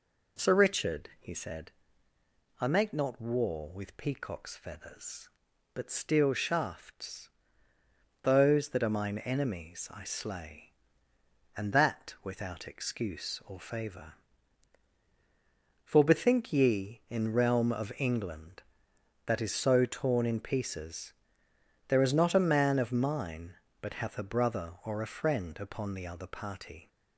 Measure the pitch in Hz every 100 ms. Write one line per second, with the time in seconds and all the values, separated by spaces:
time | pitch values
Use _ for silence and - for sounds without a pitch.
0 | _ _ _ - - 190 196 - 98 76
1 | - - - 85 - 80 80 _ _ _
2 | _ _ _ _ _ _ 127 175 214 151
3 | 139 - 113 123 107 80 76 90 98 -
4 | 151 135 - 92 - - - 78 - -
5 | - - - _ _ _ _ - - -
6 | - 151 143 127 - 170 107 - - _
7 | - - - _ _ _ _ _ _ _
8 | _ _ 131 135 143 147 143 127 113 107
9 | 104 104 120 131 139 87 82 87 - 90
10 | 92 - 110 92 78 78 - _ _ _
11 | _ _ _ _ _ - 104 135 147 -
12 | - - 98 - 95 87 - - - -
13 | 110 78 - - - 95 - 113 110 85
14 | 78 - _ _ _ _ _ _ _ _
15 | _ _ _ _ _ _ _ _ _ 151
16 | 143 160 - 254 - 143 131 104 95 117
17 | _ 117 110 113 120 123 117 110 104 -
18 | 131 120 92 78 80 - _ _ _ _
19 | _ _ - 113 110 - 139 127 123 -
20 | 131 123 117 113 - 135 - 80 80 -
21 | - _ _ _ _ _ _ _ - 131
22 | 131 147 175 190 180 147 139 139 117 123
23 | 139 151 87 80 85 - _ _ 104 -
24 | 113 - 101 120 120 107 85 87 113 107
25 | 110 - 156 131 87 80 101 - 101 95
26 | 87 87 90 - 104 95 - 80 - _
27 | _